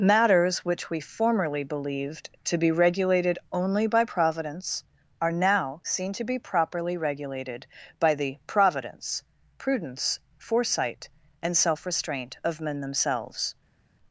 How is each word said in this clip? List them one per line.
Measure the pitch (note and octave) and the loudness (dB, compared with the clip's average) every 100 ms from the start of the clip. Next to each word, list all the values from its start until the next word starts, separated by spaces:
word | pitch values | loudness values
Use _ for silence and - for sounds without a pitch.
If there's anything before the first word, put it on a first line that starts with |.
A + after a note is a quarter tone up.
Matters | G3 G#3+ A#3 F3+ F3+ F#3 | 6 6 6 6 4 0
which | F3 F3 - | -2 -4 -4
we | E3 | -6
formerly | - - A3+ A3+ D#3+ D3 | -8 -2 0 2 0 -4
believed | C#3 D3 C#3+ C#3 C#3 D#3 - _ | -4 -4 -4 -4 -6 -8 -16 _
to | - E3+ | -4 2
be | E3 | 2
regulated | D#3+ F3 F3 F#3 F#3 F3 F3 _ | 6 4 4 2 2 2 -2 _
only | F3+ F#3+ G3 | -2 0 0
by | A3 A3+ | 2 2
Providence, | A#3 - E3 D#3+ D#3 D#3+ - - _ _ _ _ | 0 2 0 0 -6 -8 -8 -8 _ _ _ _
are | E3 | -2
now | E3+ F#3 G3+ C3+ D#3 | 2 2 2 0 -6
seen | - - F#3 | -6 -4 -4
to | G3+ | -6
be | A3+ B3+ | -4 -6
properly | - F3+ D#3+ F3 E3+ F3+ | -2 0 0 -2 -4 -2
regulated | D#3 C#3+ C#3+ C3+ C3 B2 - - - _ | -2 -4 -6 -6 -8 -10 -12 -20 -20 _
by | D#3+ | 2
the | C#3+ C#3 C#3+ - | 4 -2 -6 -2
providence, | G#3+ G3 D3 A2+ - - - _ _ _ _ | 4 4 2 -8 -12 -8 -8 _ _ _ _
prudence, | - C4 D3 C3 - - _ _ | -2 -2 -4 -4 -4 -4 _ _
foresight, | - A3+ A#3 - B2 - - - - _ | -2 0 0 -2 -2 -4 -18 -20 -20 _
and | F3 F3 | -2 2
self | F3 D#3 | 2 0
restraint | F#3 E3 - C#3 A#2+ - | -2 -4 -4 -6 -8 -4
of | E3+ D#3 | -4 -2
men | D#3 C#3+ | -4 -2
themselves. | C#3 C#3 D3+ B2 A2 - - - _ _ _ _ _ | -4 -2 0 -2 -4 -6 -8 -8 _ _ _ _ _